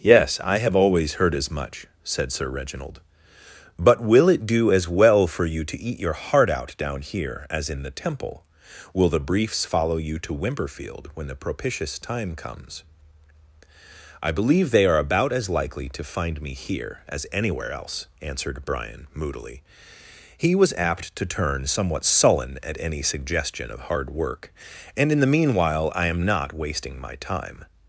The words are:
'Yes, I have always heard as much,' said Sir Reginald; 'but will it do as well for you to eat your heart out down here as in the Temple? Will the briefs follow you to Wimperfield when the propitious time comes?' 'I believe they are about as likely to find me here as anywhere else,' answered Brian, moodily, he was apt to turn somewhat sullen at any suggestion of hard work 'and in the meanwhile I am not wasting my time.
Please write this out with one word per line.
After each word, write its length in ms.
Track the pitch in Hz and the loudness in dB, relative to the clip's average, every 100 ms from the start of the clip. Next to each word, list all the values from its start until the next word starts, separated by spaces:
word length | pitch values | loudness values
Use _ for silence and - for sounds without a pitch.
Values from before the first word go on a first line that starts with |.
'Yes, 360 | 101 110 71 - | 10 8 8 -2
I 140 | 92 101 | 0 0
have 180 | 117 | 2
always 380 | 95 98 90 76 | 4 6 4 0
heard 220 | - 90 | 0 0
as 160 | 73 69 | 0 -4
much,' 340 | 76 62 - - _ | -6 -8 -12 -20 _
said 300 | - - 65 | -8 -6 -4
Sir 160 | - 65 | -6 -6
Reginald; 520 | 67 65 - 67 - _ _ _ - - - - - | -8 -10 -12 -14 -16 _ _ _ -20 -20 -20 -20 4
'but 240 | 87 117 | 6 6
will 280 | 117 117 175 | 8 8 8
it 180 | 175 110 | 2 2
do 240 | 117 110 | 2 4
as 160 | 95 85 | 4 2
well 400 | 87 113 104 90 | 6 8 8 4
for 180 | - | 0
you 180 | 85 80 | -2 -2
to 160 | 76 - | -6 -6
eat 200 | 113 - | -8 -4
your 140 | 85 | -6
heart 360 | 76 - 143 113 | -6 2 4 4
out 240 | 67 64 - | 0 -6 -8
down 240 | 73 69 | -6 -6
here 440 | 69 101 69 60 - | -6 -6 -6 -8 -6
as 200 | 80 76 | -6 -4
in 140 | 69 | -6
the 60 | 67 | -8
Temple? 560 | - 170 143 - - _ _ - - - | -6 -6 -6 -8 -10 _ _ -20 -20 -6
Will 160 | 92 87 | 2 2
the 100 | 80 | 2
briefs 460 | 69 95 110 - - | 0 0 0 -4 -2
follow 320 | 85 80 82 | 0 0 -2
you 200 | 78 80 | -4 -6
to 120 | - | -6
Wimperfield 800 | 73 78 73 71 - 55 - - - | -6 -4 -4 -8 -8 -14 -14 -14 -10
when 120 | 69 | -10
the 80 | 65 | -8
propitious 640 | - 76 131 - 73 - | -8 -6 -6 -6 -8 -8
time 340 | - 120 98 | -8 -6 -6
comes?' 500 | 80 - - - - - _ - _ _ _ _ _ - - - - - - | -8 -10 -14 -16 -18 -18 _ -20 _ _ _ _ _ -20 -20 -20 -20 -20 -4
'I 100 | 82 | -2
believe 400 | 85 117 175 160 | 0 4 4 6
they 140 | 110 95 | 6 6
are 140 | 78 | 4
about 340 | 73 92 135 | 4 2 2
as 160 | 131 101 | -2 -2
likely 400 | 80 67 - 69 | -2 -2 -6 -8
to 140 | - | -8
find 360 | 78 - 85 76 | -8 -4 -4 -4
me 140 | 73 | -8
here 480 | 65 - 82 55 - - | -10 -8 -6 -6 -12 -12
as 160 | 71 - | -10 -6
anywhere 400 | 98 110 67 58 | -4 -2 -2 -6
else,' 320 | 67 - - - _ | -10 -10 -12 -12 _
answered 420 | 76 67 71 65 | -10 -6 -6 -8
Brian, 440 | 69 65 55 57 64 | -6 -6 -6 -14 -14
moodily, 500 | 73 76 62 58 64 _ - - - - - - - | -8 -6 -8 -12 -16 _ -20 -20 -20 -20 -20 -20 -2
he 180 | 165 185 | 2 4
was 160 | 190 85 | 4 2
apt 360 | 85 85 - - | -2 -2 -6 -8
to 100 | 90 | -6
turn 420 | - 78 69 69 | -2 -2 -2 -2
somewhat 380 | - 92 78 - | -2 0 0 2
sullen 520 | - 131 80 64 64 | 4 6 4 -2 -10
at 160 | - - | -10 -8
any 220 | 82 76 | -6 -4
suggestion 680 | 69 69 67 82 - - 57 | -4 -6 -4 -4 -4 -10 -12
of 200 | 53 - | -12 -6
hard 200 | 78 65 | -4 -4
work 440 | 73 71 - - _ - - - - | -4 -4 -6 -16 _ -20 -20 -10 -2
'and 160 | 147 | 2
in 80 | 151 | 4
the 140 | 135 | 4
meanwhile 580 | 156 156 101 82 76 78 | 4 4 4 2 2 -2
I 140 | 90 85 | 0 -2
am 160 | 85 | 0
not 300 | 90 95 69 | 0 0 -2
wasting 440 | 80 78 76 67 65 | -6 -6 -6 -10 -12
my 180 | 58 64 | -12 -14
time. 500 | - 90 - - - _ | -8 -6 -8 -16 -20 _